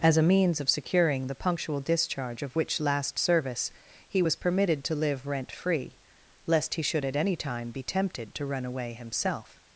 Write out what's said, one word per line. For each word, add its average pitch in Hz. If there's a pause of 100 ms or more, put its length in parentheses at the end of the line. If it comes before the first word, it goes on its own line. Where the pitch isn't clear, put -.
As 160
a 160
means 180
of 139
securing 147
the 135
punctual 165
discharge 135
of 139
which -
last 143
service 139 (380)
he -
was 160
permitted 180
to 160
live 147
rent 139
free, 151 (480)
lest 160
he 160
should 147
at 135
any 175
time 120
be 131
tempted 180
to 147
run 135
away 123
himself. 117 (160)